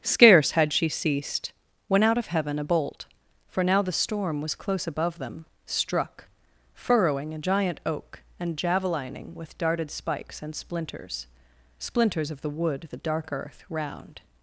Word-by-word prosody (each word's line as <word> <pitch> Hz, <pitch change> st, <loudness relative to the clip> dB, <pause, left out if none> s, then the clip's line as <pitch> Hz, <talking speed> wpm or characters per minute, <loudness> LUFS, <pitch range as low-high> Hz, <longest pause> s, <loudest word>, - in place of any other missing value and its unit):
Scarce 190 Hz, -, +10 dB
had 155 Hz, -2 st, +3 dB
she 160 Hz, +1 st, +3 dB
ceased, 145 Hz, -2 st, -2 dB, 0.3 s
when 195 Hz, +1 st, +4 dB
out 225 Hz, +2 st, +5 dB
of 240 Hz, -, -2 dB
heaven 150 Hz, -3 st, -1 dB
a 150 Hz, -, -2 dB
bolt 150 Hz, -1 st, -1 dB, 0.4 s
(For 185 Hz, -, 0 dB
now 195 Hz, +2 st, +4 dB
the 185 Hz, -, -3 dB
storm 180 Hz, -5 st, -1 dB
was 155 Hz, +1 st, -2 dB
close 190 Hz, -3 st, -3 dB
above 165 Hz, +2 st, -2 dB
them) 160 Hz, -, -9 dB, 0.2 s
struck, -, -, -2 dB, 0.4 s
Furrowing 155 Hz, -, +1 dB
a -, -, -7 dB
giant 185 Hz, 0 st, 0 dB
oak, 155 Hz, -1 st, -6 dB, 0.2 s
and 170 Hz, -2 st, -4 dB
javelining 175 Hz, -5 st, -2 dB
With 165 Hz, -2 st, -13 dB
darted 165 Hz, -2 st, -1 dB
spikes -, -, -6 dB
and 155 Hz, +1 st, -9 dB
splinters 160 Hz, -, -6 dB, 0.5 s
splinters 175 Hz, -, 0 dB
of 140 Hz, -3 st, -10 dB
the 150 Hz, -, -3 dB
wood 160 Hz, -1 st, -3 dB
The -, -, -7 dB
dark 155 Hz, -1 st, -4 dB
earth 145 Hz, +1 st, -7 dB
round. 155 Hz, -3 st, -7 dB
160 Hz, 160 wpm, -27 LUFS, 150-180 Hz, 0.5 s, Scarce